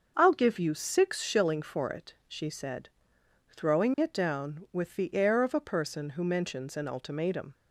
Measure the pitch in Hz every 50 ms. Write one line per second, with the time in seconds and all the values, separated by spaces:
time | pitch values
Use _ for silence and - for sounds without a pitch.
0 | _ _ _ - 330 381 311 - 247 240 - - 175 160 151 - - - - 359
1 | 381 - - - - - - 214 190 160 156 151 147 - - 160 135 - - -
2 | _ - - _ _ _ - - 160 156 - - - 135 127 - - - _ _
3 | _ _ _ _ _ _ _ _ _ _ _ - - 156 151 160 202 247 269 -
4 | 320 311 - - 180 165 147 139 139 147 151 156 190 _ - 180 175 - - -
5 | 185 - - 196 196 208 220 240 254 254 - 294 294 - - 170 151 - - 156
6 | 147 147 135 165 175 175 175 180 185 - - 131 131 139 - 151 147 135 127 131
7 | - - 143 151 165 185 180 135 - 143 - _ _ _